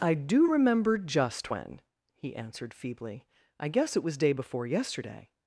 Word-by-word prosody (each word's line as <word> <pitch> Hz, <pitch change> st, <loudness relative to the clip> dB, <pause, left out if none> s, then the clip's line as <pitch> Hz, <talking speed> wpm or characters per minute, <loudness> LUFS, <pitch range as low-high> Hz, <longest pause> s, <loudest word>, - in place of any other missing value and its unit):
"I 165 Hz, -2 st, +3 dB
do 245 Hz, -, +4 dB
remember 230 Hz, -7 st, +4 dB
just 150 Hz, -, -1 dB
when," -, -, -8 dB, 0.3 s
he -, -, -11 dB
answered 115 Hz, +1 st, -11 dB
feebly. 120 Hz, -2 st, -11 dB, 0.3 s
"I 150 Hz, -, -4 dB
guess 275 Hz, -, +1 dB
it -, -, +1 dB
was 165 Hz, -3 st, -3 dB
day 150 Hz, 0 st, +3 dB
before 130 Hz, -3 st, -5 dB
yesterday." 260 Hz, -, -5 dB
150 Hz, 165 wpm, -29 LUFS, -, 0.3 s, do